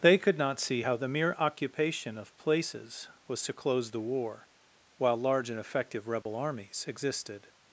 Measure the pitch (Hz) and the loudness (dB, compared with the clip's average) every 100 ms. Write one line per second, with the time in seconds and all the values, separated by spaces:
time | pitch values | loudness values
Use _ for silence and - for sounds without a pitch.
0 | 175 190 - 156 139 135 - 123 117 120 | 10 8 6 2 0 -2 -2 0 0 0
1 | 131 147 165 - 151 - 135 - 156 156 | 0 0 0 2 0 0 -4 0 -2 -2
2 | 120 110 101 - - 156 160 113 113 - | -8 -10 -14 -6 0 0 0 -8 -14 -14
3 | - - - 123 - - 139 127 117 113 | -16 -18 -8 -6 -6 -2 0 0 0 -4
4 | 110 131 113 113 - _ _ _ _ _ | -2 -2 -4 -8 -18 _ _ _ _ _
5 | 127 117 131 135 120 113 107 135 120 113 | 4 4 2 2 0 -6 -4 -4 -2 -6
6 | 110 113 107 110 147 127 98 - - 113 | -4 -4 -4 -4 -4 -6 -10 -10 -10 -4
7 | 139 - - 101 - _ _ | -4 -4 -8 -14 -16 _ _